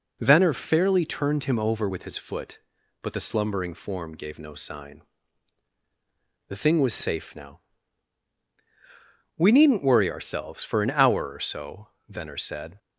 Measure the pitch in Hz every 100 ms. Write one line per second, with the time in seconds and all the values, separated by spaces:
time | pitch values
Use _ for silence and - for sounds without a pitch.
0 | _ _ 120 156 185 131 - 160 190 190
1 | 160 - 143 151 143 117 110 107 101 92
2 | - - - 87 67 - _ _ _ _
3 | 107 101 - 110 107 98 90 85 - 92
4 | 82 78 76 76 76 76 - 76 71 76
5 | _ _ _ _ _ _ _ _ _ _
6 | _ _ _ _ _ 101 151 165 131 -
7 | - 82 - 76 71 73 _ _ _ _
8 | _ _ _ _ _ _ _ _ - -
9 | - _ _ - 185 247 302 226 135 120
10 | 92 78 - 78 78 85 - 110 104 147
11 | 135 98 71 71 - - 73 85 107 _
12 | _ 92 78 73 - 76 80 95 _